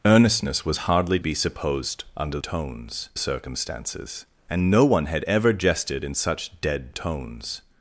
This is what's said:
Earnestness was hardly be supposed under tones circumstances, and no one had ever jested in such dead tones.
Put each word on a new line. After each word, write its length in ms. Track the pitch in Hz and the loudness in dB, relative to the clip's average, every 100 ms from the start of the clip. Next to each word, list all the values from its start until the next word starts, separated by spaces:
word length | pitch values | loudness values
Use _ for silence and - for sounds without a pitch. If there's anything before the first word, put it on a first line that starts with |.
Earnestness 600 | 104 110 117 - 98 - | 8 8 8 4 -2 -2
was 120 | 78 78 | -2 -2
hardly 420 | - 87 87 92 | 2 2 4 0
be 160 | 82 | 0
supposed 680 | 73 - - 76 69 64 - - - | -2 -4 -2 -4 -2 -4 -10 -12 -8
under 220 | 76 71 | -6 -6
tones 680 | - 82 73 58 58 - - - | -6 -6 -6 -10 -12 -12 -10 -8
circumstances, 1080 | - 65 67 62 - 60 - - - - - _ - | -6 -6 -6 -8 -8 -8 -8 -10 -12 -14 -18 _ -6
and 220 | 90 92 | 0 4
no 140 | 104 | 6
one 200 | 143 95 | 6 4
had 180 | 71 78 - | 2 -2 0
ever 260 | 107 117 | 2 2
jested 500 | 101 92 80 - 67 | 4 2 2 -4 -6
in 120 | 71 | -4
such 440 | 69 87 76 - - | -4 -4 -4 -8 -6
dead 340 | 78 73 62 | -4 -4 -6
tones. 640 | - 85 76 60 58 - - _ _ | -8 -6 -4 -8 -12 -12 -14 _ _